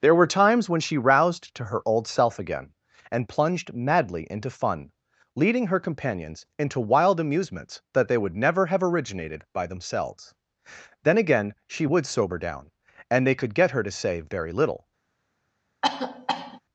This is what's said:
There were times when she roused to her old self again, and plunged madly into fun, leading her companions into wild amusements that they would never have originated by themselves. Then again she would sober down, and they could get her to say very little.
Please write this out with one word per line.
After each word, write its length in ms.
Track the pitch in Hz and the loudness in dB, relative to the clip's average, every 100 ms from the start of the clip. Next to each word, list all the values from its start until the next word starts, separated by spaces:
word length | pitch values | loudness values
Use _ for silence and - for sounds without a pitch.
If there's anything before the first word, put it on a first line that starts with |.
There 140 | 143 | 6
were 100 | 170 | 6
times 420 | 175 190 202 240 185 | 6 6 4 4 2
when 140 | 165 | -2
she 160 | - 151 | 0 0
roused 560 | 123 135 170 175 - | 4 4 4 -2 -12
to 120 | - | -12
her 180 | 110 113 | -6 -4
old 220 | 113 113 113 | 0 0 0
self 320 | - 120 - | 0 0 0
again, 340 | 85 73 69 _ _ _ - | -8 -8 -8 _ _ _ -6
and 180 | 117 120 | -6 -4
plunged 460 | - 156 180 - | 0 0 -2 -6
madly 500 | 120 127 170 113 85 80 | -6 0 0 0 -6 -8
into 180 | 104 127 | -8 -8
fun, 420 | - 117 82 71 _ _ _ _ | -4 -4 -4 -10 _ _ _ _
leading 320 | - 180 240 208 | -2 0 0 0
her 120 | 180 | -2
companions 680 | 180 143 139 95 78 78 _ - | -2 -6 -4 -4 -8 -14 _ -6
into 220 | 147 135 | -4 -2
wild 400 | 107 135 180 175 | 2 4 4 2
amusements 640 | 156 151 190 85 65 - _ | 0 -2 -4 -10 -14 -20 _
that 140 | 131 113 | 0 2
they 100 | 120 | 0
would 180 | 101 | 0
never 340 | 87 135 170 175 | 2 2 2 0
have 140 | 190 | 0
originated 600 | 180 170 131 95 80 78 _ | 0 -2 -4 -10 -10 -12 _
by 140 | 95 87 | -6 -6
themselves. 680 | 92 - 107 71 - - _ _ _ - - - _ | -8 -6 -6 -6 -10 -20 _ _ _ -20 -20 -20 _
Then 140 | 147 202 | 2 2
again 360 | 180 120 101 - _ | 4 2 0 -8 _
she 180 | - | -4
would 220 | 151 170 139 | 0 0 0
sober 320 | 123 95 87 | -2 -2 -2
down, 320 | 85 69 73 _ _ _ - | -6 -10 -16 _ _ _ 0
and 160 | 123 127 | 2 2
they 80 | |
could 220 | 131 123 107 | 0 -2 2
get 160 | 175 | 2
her 100 | 127 | 2
to 80 | 98 | -4
say 300 | - 107 87 | -4 -4 -4
very 320 | 78 95 82 | -6 -8 -6
little. 340 | 92 143 71 _ _ _ _ _ _ _ _ _ _ 285 - 254 - - - 269 254 _ | 0 -2 -2 _ _ _ _ _ _ _ _ _ _ -4 -4 -10 -8 -8 -8 -10 -20 _